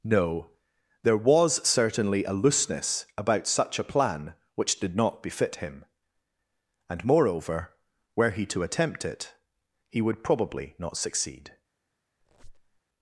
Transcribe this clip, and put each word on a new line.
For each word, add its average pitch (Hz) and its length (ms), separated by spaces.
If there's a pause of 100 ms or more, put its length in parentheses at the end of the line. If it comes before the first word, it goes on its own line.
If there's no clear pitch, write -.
No; 85 460 (520)
there 113 160
was 151 500
certainly 104 560
a - 80
looseness 98 760 (120)
about 104 280
such - 320
a - 60
plan 85 500 (200)
which - 260
did 90 160
not 110 260
befit - 340
him; 71 280 (1040)
and, 87 160
moreover, 87 720 (420)
were 113 140
he 101 160
to 92 160
attempt - 420
it, - 300 (560)
he 117 120
would 110 200
probably 87 560
not 87 180
succeed. - 600 (1400)